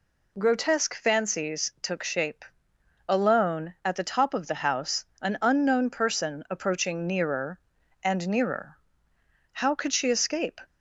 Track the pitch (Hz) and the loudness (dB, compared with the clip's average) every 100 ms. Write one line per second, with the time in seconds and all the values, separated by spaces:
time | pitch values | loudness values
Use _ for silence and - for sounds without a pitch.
0 | _ _ _ 196 220 233 - 311 - - | _ _ _ 0 2 2 2 2 0 0
1 | 226 220 220 170 151 156 - _ - 175 | 2 2 0 -4 -4 -4 -6 _ -8 -6
2 | - 175 151 - - _ _ _ _ _ | -4 -2 -2 -6 -20 _ _ _ _ _
3 | - 190 202 226 185 160 165 - 190 180 | -2 2 4 4 4 0 -6 -6 -4 -4
4 | 180 - 269 240 156 - 147 131 131 - | -2 2 2 0 -4 -2 0 0 -2 -6
5 | - _ 190 202 226 277 277 254 254 - | -8 _ -4 0 2 4 4 2 0 0
6 | 226 - 156 147 - 185 196 185 185 170 | -2 0 -4 -6 -8 -4 -2 0 -2 -2
7 | 170 185 160 135 139 180 _ _ _ _ | -2 0 0 -2 -4 -10 _ _ _ _
8 | 190 190 175 214 226 135 - - _ _ | -2 0 0 0 0 -2 -8 -20 _ _
9 | _ _ _ _ _ - 262 294 294 - | _ _ _ _ _ -2 0 0 -2 0
10 | 262 233 - 311 330 - - _ | 2 0 0 -2 -4 -6 -20 _